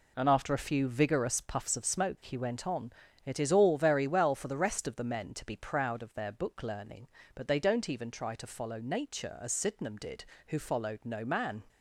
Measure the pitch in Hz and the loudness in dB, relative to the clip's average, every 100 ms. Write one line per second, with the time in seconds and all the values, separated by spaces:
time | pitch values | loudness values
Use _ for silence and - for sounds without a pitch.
0 | _ - 139 135 - 139 - 143 135 120 | _ 0 6 6 4 -2 2 2 2 4
1 | 151 151 123 - - - - 123 - - | 4 4 2 -2 -2 -6 -2 -4 -2 0
2 | 185 - - 127 123 120 180 165 117 - | -2 -2 -8 -4 -4 -4 -4 -4 -6 -14
3 | - _ - 131 139 190 196 147 156 143 | -20 _ -8 -2 4 8 8 6 4 4
4 | 139 180 160 135 127 139 190 - 135 117 | 4 4 4 2 -4 0 0 0 -6 -4
5 | 120 117 95 - - 107 - 151 131 117 | -4 -4 -6 -10 -10 -10 -2 0 0 -2
6 | 113 - 104 107 196 - 117 104 104 104 | -8 -6 -6 -4 -6 -4 -6 -6 -8 -16
7 | 120 - - - 127 147 196 233 208 127 | -18 -20 -18 -10 0 4 4 2 0 -4
8 | 117 - 117 113 123 - 113 113 117 202 | -6 -4 -6 -6 -10 -8 -6 -6 -4 -4
9 | 294 - 104 - 120 - - - 127 104 | -4 -8 -8 -8 -6 -2 -2 -2 -8 -6
10 | 80 - - - - 151 - 127 110 107 | -10 -10 -16 -20 -6 -6 -2 -2 -2 -6
11 | 120 110 113 185 214 107 - _ | -8 -6 -2 -2 -2 -8 -12 _